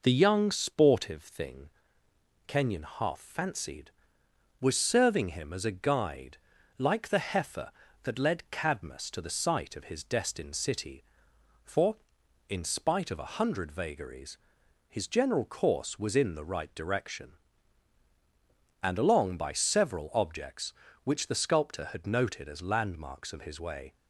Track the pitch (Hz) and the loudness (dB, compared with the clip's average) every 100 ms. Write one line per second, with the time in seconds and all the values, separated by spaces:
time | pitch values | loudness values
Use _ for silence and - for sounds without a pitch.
0 | 131 127 196 208 208 - - - 151 120 | 6 6 6 6 2 0 -4 8 8 8
1 | - 78 - - 69 65 71 _ _ _ | 2 -10 -12 -8 -8 -8 -18 _ _ _
2 | _ _ _ _ - 139 131 90 76 - | _ _ _ _ -4 0 0 -2 -8 -4
3 | 104 71 - - - - - 71 - _ | -2 -2 -8 -6 -4 -4 -8 -10 -16 _
4 | _ _ _ _ _ _ 131 123 - 240 | _ _ _ _ _ _ 2 2 4 6
5 | 247 196 95 80 76 92 107 92 143 139 | 6 4 -2 -4 -8 -4 -4 0 2 2
6 | 92 67 65 - _ _ _ - 135 220 | 0 -6 -14 -20 _ _ _ -2 0 0
7 | - 196 - - - - - _ - _ | 0 -2 2 -2 -2 -8 -10 _ -20 _
8 | - 120 143 170 - - 160 135 80 65 | -6 0 0 0 -6 -2 0 0 -6 -12
9 | - - 80 - 87 85 73 - - 80 | -10 -8 -6 -2 0 0 -4 -12 -10 -12
10 | - 117 - - 73 76 - - 73 67 | -2 -2 -2 -6 -8 -4 -2 -4 -6 -14
11 | _ _ _ _ _ _ - - 185 214 | _ _ _ _ _ _ -2 4 4 2
12 | _ _ _ _ _ 95 80 - - 185 | _ _ _ _ _ -6 -4 -2 0 0
13 | 175 78 67 - 226 127 80 78 82 71 | -2 -6 -8 -2 -2 0 -4 -6 -6 -8
14 | 65 65 69 - _ _ _ _ _ - | -12 -12 -16 -18 _ _ _ _ _ -8
15 | - 226 269 180 110 - 175 78 - - | 0 2 4 2 0 2 2 2 -2 -4
16 | 107 120 117 78 76 90 78 - 80 98 | 2 2 2 -2 -4 -4 -4 -8 -2 -2
17 | - - - - _ _ _ _ _ _ | -4 -12 -14 -20 _ _ _ _ _ _
18 | _ _ _ _ _ _ _ _ 92 90 | _ _ _ _ _ _ _ _ -2 2
19 | 156 226 98 87 76 - - 208 170 90 | 4 4 2 -2 -4 0 2 2 2 -2
20 | 76 113 90 78 67 - - - - - | -2 0 0 -4 -10 -10 -10 -12 -20 -6
21 | - 147 - - - 160 143 - 92 95 | -2 -2 0 -2 2 2 2 -6 -10 -8
22 | 98 120 123 - 71 73 90 110 107 80 | -2 0 0 -2 -12 -10 -2 0 -2 -6
23 | 73 67 - 80 - 76 85 71 65 _ | -10 -12 -12 -12 -12 -8 -8 -8 -12 _